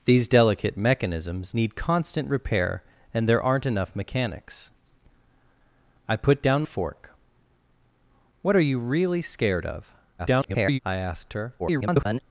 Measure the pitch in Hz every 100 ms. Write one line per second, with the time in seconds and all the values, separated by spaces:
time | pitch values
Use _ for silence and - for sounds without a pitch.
0 | - 123 117 120 113 101 101 - 110 131
1 | 98 82 82 90 90 117 113 - - 170
2 | 160 - 135 139 - 104 90 90 _ _
3 | _ 113 113 117 127 135 135 101 95 -
4 | - 127 120 80 - - - _ _ _
5 | _ _ _ _ _ _ _ _ _ _
6 | - 110 139 143 135 139 151 - 82 -
7 | - _ _ _ _ _ _ _ _ _
8 | _ _ _ _ 180 202 151 131 120 151
9 | 185 175 - - 110 90 80 - - _
10 | _ - - 131 135 190 98 135 - 92
11 | 92 80 - 107 113 - - 151 104 160
12 | 107 226 _